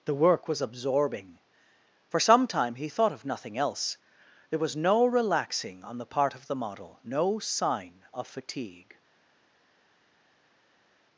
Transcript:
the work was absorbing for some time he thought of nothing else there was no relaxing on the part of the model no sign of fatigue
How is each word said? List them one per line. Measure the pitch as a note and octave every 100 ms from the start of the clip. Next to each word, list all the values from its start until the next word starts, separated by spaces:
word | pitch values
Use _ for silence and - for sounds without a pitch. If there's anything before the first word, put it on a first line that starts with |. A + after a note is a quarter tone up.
the | -
work | C#3 E3+ E3 -
was | D3
absorbing | B2+ B2 C3 C#3 C#3+ A2+ F#2+ E2+ _ _ _ _ _ _ _
for | E3
some | - A#3+ B3+
time | E3+ A#2+
he | A#2+ D3
thought | - A3
of | C#3
nothing | C#3 A#2 A#2 G#2+
else | C#3 - - - _ _ - - _
there | D#3
was | D#3
no | D3 E3+ A3
relaxing | B3 A#3+ A3+ D#3+ A#2+ - G#2 F#2
on | F#2+ A#2+
the | A#2
part | D3 C#3+
of | - -
the |
model | C#3 A2 G2 G2 -
no | A#2 C3+ F#3 G#3+
sign | - - E3 A#2 F2+ F#2 _
of | B2+ A#2+
fatigue | - - C#3+ G#2+ F2 _ - _ _ _ _ _ _ _ _ _ _ _ _ _ _ _ _ _ _ _ _ _